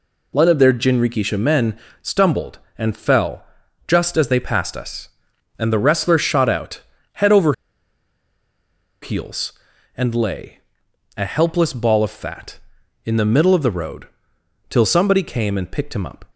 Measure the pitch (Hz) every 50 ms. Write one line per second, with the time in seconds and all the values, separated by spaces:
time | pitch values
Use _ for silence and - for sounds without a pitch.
0 | _ _ _ _ _ _ - 139 165 175 170 139 135 131 123 113 - 131 127 120
1 | 120 120 - 110 101 - 110 98 107 143 160 139 120 113 104 - - - - _
2 | _ - - - 196 180 131 - 73 67 - - _ _ _ - 113 110 107 -
3 | - - 135 117 90 80 64 - - _ _ _ _ _ _ _ _ - 175 175
4 | 165 - - 165 143 - 127 123 123 - 120 95 - - - 60 - - - -
5 | - - _ _ _ _ _ _ _ _ _ - 117 113 110 107 107 143 160 -
6 | - 175 170 156 - - - 139 131 117 95 80 76 - - - _ _ _ _
7 | _ _ _ - 202 202 208 202 170 156 135 _ _ _ _ _ _ _ _ _
8 | _ _ _ _ _ _ _ _ _ _ _ _ _ _ _ _ _ _ _ _
9 | - - - 80 62 - - - - - _ _ _ _ _ _ _ _ _ -
10 | 127 120 113 117 113 98 82 67 - - - _ _ _ _ _ _ _ _ _
11 | _ _ _ - 101 98 - - 165 170 - 175 170 151 - 120 107 117 110 107
12 | 107 101 - - - 78 85 - - - - - - - _ _ _ _ _ _
13 | _ 117 113 110 107 107 113 139 170 185 190 170 143 120 90 87 82 78 69 71
14 | - _ _ _ _ _ _ _ _ _ _ _ _ _ - 127 110 - - 170
15 | 196 196 196 98 90 - - 123 110 104 101 98 90 - - - - - - 107
16 | 92 71 - _ - _ _